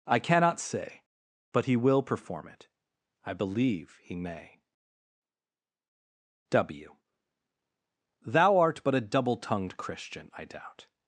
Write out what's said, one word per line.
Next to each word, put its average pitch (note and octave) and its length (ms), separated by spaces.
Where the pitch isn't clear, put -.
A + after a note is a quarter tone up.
I A#2+ 140
cannot E3+ 400
say - 420
but A#2+ 140
he B2+ 100
will C3+ 260
perform F2+ 460
it; - 200
I G2 100
believe G2 680
he - 140
may. E2+ 440
W. D#2+ 440
Thou E3+ 360
art E3 260
but C3+ 120
a C3 60
double B2 340
tongued G2 420
Christian, - 600
I D#2+ 80
doubt. - 420